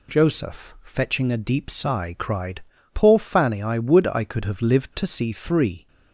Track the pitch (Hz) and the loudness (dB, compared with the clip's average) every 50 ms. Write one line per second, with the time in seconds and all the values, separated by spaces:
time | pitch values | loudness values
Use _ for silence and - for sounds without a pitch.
0 | _ - - 151 160 156 - - - - - - - - - - - - - - | _ -2 2 2 4 4 2 -2 -6 -8 -12 -16 -20 -20 -20 -20 -20 -8 -4 -4
1 | 131 - - - 131 123 120 117 104 - 127 143 - - - - - 147 131 101 | -2 -2 0 -2 0 -2 -2 -2 -2 -2 -2 -2 -2 -4 -6 -4 -2 -2 -2 -2
2 | 87 87 87 - - - 107 95 90 92 92 - - - _ _ _ _ _ - | -4 -8 -8 -8 -4 -4 -4 -4 -4 -8 -10 -12 -16 -20 _ _ _ _ _ 4
3 | - 214 220 214 - - - 185 151 123 107 101 104 110 117 117 117 123 156 185 | 6 6 6 6 2 0 0 2 2 2 -2 -4 -4 -4 -4 -4 2 4 4 4
4 | 175 - - 117 110 _ - 113 92 104 104 - 117 113 127 135 - - _ - | 4 4 -2 -2 -4 _ -6 -6 -4 -6 -4 -2 0 2 2 2 0 -4 _ -6
5 | 202 175 - - 123 113 104 - - - 170 165 139 101 87 82 _ _ _ _ | -4 -4 -2 -4 -4 -4 -6 -8 -6 -2 0 0 0 0 -4 -8 _ _ _ _
6 | _ _ | _ _